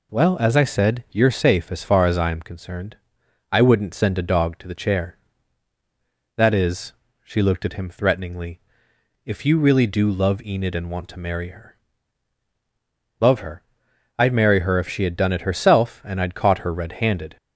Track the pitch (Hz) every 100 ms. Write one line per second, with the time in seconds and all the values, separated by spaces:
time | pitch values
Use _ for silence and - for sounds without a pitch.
0 | _ 110 175 185 113 135 135 - 101 123
1 | - 101 127 - 147 95 - 90 - 98
2 | 90 87 85 82 - 87 - 90 101 -
3 | _ _ _ _ _ 101 127 110 98 -
4 | 101 92 87 90 85 82 90 87 - 95
5 | 85 _ _ _ _ _ _ _ _ _
6 | _ _ _ - 110 104 87 87 - _
7 | _ _ _ 110 98 92 - - 92 -
8 | 101 87 90 87 85 85 _ _ _ _
9 | _ _ - 104 143 156 143 135 117 104
10 | 104 95 95 98 107 95 92 87 87 87
11 | 90 - 85 85 87 - - _ _ _
12 | _ _ _ _ _ _ _ _ _ _
13 | _ _ 117 131 82 85 _ _ _ _
14 | _ - 127 123 107 98 87 92 85 -
15 | 92 87 95 90 - 90 190 139 117 -
16 | 107 95 92 - 104 92 90 82 82 -
17 | 113 92 80 - _